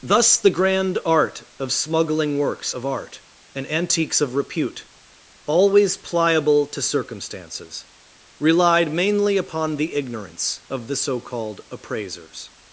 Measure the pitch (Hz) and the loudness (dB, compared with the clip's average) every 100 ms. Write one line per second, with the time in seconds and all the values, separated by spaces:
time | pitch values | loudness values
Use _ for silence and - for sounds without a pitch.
0 | 127 208 226 - 202 165 190 190 190 175 | 2 4 4 4 4 4 2 2 0 0
1 | 170 160 120 - - - 135 - 151 160 | 2 2 2 -4 -20 -8 -4 -4 0 0
2 | 156 156 151 143 139 95 - 131 131 123 | 2 0 0 0 -2 -2 -6 -6 -6 -6
3 | 82 - - - - 135 139 156 175 - | -8 -18 -20 -20 -12 -10 -4 -4 -2 -2
4 | 151 - 139 131 131 - 127 - - - | 0 0 0 -2 -4 -4 -4 -6 -20 -20
5 | - - - - - 165 196 202 196 - | -20 -20 -20 -14 0 4 6 6 4 -2
6 | - 170 165 160 147 147 143 - - 139 | -4 2 4 4 4 4 2 -4 -2 -2
7 | 117 107 - 98 82 - 82 - - - | -2 -10 -10 -12 -12 -14 -14 -16 -16 -20
8 | - _ - - 151 165 175 170 160 160 | -20 _ -20 -2 2 4 4 4 2 0
9 | 196 208 202 196 - 160 156 147 156 147 | 0 2 2 0 -2 -4 -2 -2 -2 -2
10 | 131 117 95 82 - - - 131 117 131 | -4 -8 -10 -6 -6 -6 -8 -8 -6 -6
11 | - 127 - 120 110 101 - 123 - 123 | -4 -4 -6 -8 -6 -10 -14 -16 -8 -8
12 | 98 87 80 - - - - | -8 -12 -16 -18 -18 -20 -20